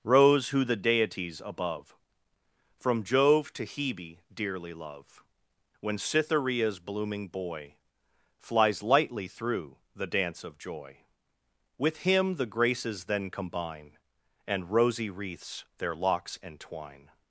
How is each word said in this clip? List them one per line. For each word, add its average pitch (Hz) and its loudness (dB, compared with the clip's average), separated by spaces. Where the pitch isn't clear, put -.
Rose 139 6
who 135 2
the 120 0
Deities 98 0
above, 87 -6
From 117 0
Jove 139 4
to 117 -6
Hebe, 92 -8
dearly 92 -6
love, 76 -14
When 104 -2
Cytherea's 127 2
blooming 101 -4
Boy, 85 -8
Flies 110 2
lightly 117 2
through 95 -6
the 98 -4
dance 90 -2
of 78 -12
Joy, 73 -12
With 156 0
him 190 2
the 131 -2
Graces 113 0
then 101 -2
combine, 82 -8
And 92 -4
rosy 117 2
wreaths 92 -10
their 85 -2
locks 87 -2
entwine. 76 -14